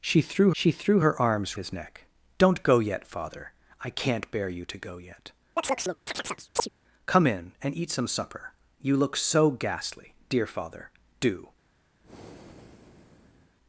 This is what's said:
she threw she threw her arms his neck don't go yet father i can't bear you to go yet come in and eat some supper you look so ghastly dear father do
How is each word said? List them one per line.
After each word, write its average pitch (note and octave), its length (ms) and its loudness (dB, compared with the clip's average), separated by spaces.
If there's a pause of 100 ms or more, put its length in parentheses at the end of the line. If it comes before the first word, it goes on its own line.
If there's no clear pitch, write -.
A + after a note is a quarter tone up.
she - 200 4
threw G3 300 2
she D#3+ 200 2
threw G3+ 280 2
her D3+ 220 2
arms G#2+ 380 0
his G2 140 -10
neck - 360 -12 (320)
don't F#3 260 4
go B2 160 6
yet G#2 260 -2
father D#2+ 460 -12 (300)
i B2 80 -8
can't A#2 420 -4
bear G2+ 160 -2
you F2 160 -8
to G2 140 -12
go F#2 180 -12
yet F2+ 360 -20 (1700)
come F3 200 6
in F#2+ 340 -2
and C#3+ 140 -2
eat E3 160 -6
some A#2+ 180 -2
supper - 460 -8 (260)
you C#3 160 2
look C#3 180 2
so D#3 360 4
ghastly - 640 -8 (140)
dear A#2 180 2
father E2+ 440 -10 (300)
do F#2+ 300 -2 (2250)